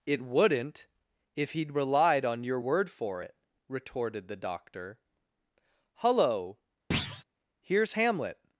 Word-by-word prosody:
"It 145 -3 0
wouldn't 130 - +2 0.5
if 145 -1 -2
he'd 155 -2 -4
relied 140 +1 +4
on 120 0 -2
your 130 +1 -2
word 135 +10 +1
for 95 - -6
it," - - -12 0.3
retorted 120 -6 -6
the 105 - -8
Doctor. 90 -2 -10 1.0
"Hullo! 250 - +3 1.0
here's 210 +3 +2
Hamlet." 235 - 0
140 Hz, 110 wpm, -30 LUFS, 120-185 Hz, 1.0 s, relied